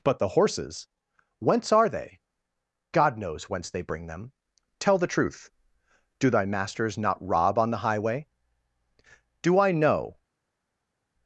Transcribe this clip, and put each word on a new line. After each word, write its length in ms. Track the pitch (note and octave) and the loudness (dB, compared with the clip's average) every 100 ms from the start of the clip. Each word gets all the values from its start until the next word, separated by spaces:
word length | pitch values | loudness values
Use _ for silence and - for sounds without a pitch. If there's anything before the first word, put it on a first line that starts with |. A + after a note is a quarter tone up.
"But 140 | - B2 | 0 0
the 120 | G2+ | 0
horses, 580 | D#3+ G#3 - C2+ - - _ _ _ _ _ | 2 2 0 -10 -12 -20 _ _ _ _ _
whence 340 | A#2+ A3+ - | 0 0 2
are 160 | A3 A3 | 2 2
they?" 320 | F#2+ - - _ _ _ _ _ _ _ | -2 -10 -18 _ _ _ _ _ _ _
"God 260 | E3 D3 A2 | 2 2 0
knows 300 | F#2+ D#2 - | -8 -8 -8
whence 200 | F#2+ - | -8 -6
they 140 | F2+ | -8
bring 240 | E2+ D#2+ E2 | -6 -8 -8
them." 240 | D#2+ A#2 _ _ _ _ _ | -12 -14 _ _ _ _ _
"Tell 180 | - F#3+ | 0 2
the 80 | E3+ | 0
truth; 440 | - G#2+ - - _ _ _ _ _ _ _ | 0 -2 -4 -20 _ _ _ _ _ _ _
do 100 | C3 | 2
thy 140 | A2+ | 2
masters 520 | G2 G2+ G2 - A2+ G#2 | 0 -4 -4 -4 -4 -2
not 240 | G#2 F#2 | -2 -2
rob 340 | F#2 F2 F2+ G#2+ | 0 2 4 2
on 100 | A2+ | 0
the 80 | A2+ | -2
highway?" 480 | A2+ G#2+ A2 B2+ D#3 _ _ _ _ _ _ _ _ _ _ _ | -2 -2 -2 -4 -10 _ _ _ _ _ _ _ _ _ _ _
"Do 160 | E3+ F#3 | 2 2
I 140 | G3 | 2
know? 440 | E3 D3+ F2+ A1+ - _ _ _ _ _ _ _ _ _ _ | 2 2 2 -4 -12 _ _ _ _ _ _ _ _ _ _